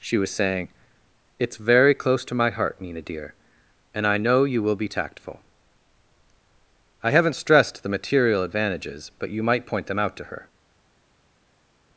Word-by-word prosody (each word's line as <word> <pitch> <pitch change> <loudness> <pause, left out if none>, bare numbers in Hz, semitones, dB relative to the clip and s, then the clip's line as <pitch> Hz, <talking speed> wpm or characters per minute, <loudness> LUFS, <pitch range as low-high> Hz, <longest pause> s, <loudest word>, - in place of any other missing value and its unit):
She - - -1
was 95 - -1
saying: 95 -3 -2 0.7
"It's - - -4
very 125 +6 +6
close 130 -2 -1
to 125 - -7
my 120 -1 +3
heart, 105 -2 -4
Nina 85 -3 -11
dear, 80 -1 -11 0.6
and 105 0 -1
I 105 0 +3
know 125 +5 +3
you 125 -5 -1
will 105 0 +1
be 105 +1 -4
tactful. - - -8 1.6
I 115 - +1
haven't 165 -1 +4
stressed 140 -4 +4
the 100 - -6
material 110 0 +1
advantages, 100 -1 -5
but - - -6
you 110 +1 -5
might 120 +1 +1
point - - -5
them 95 - -3
out 100 -3 -1
to - - -14
her." - - -14
110 Hz, 160 wpm, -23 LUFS, 100-125 Hz, 1.6 s, very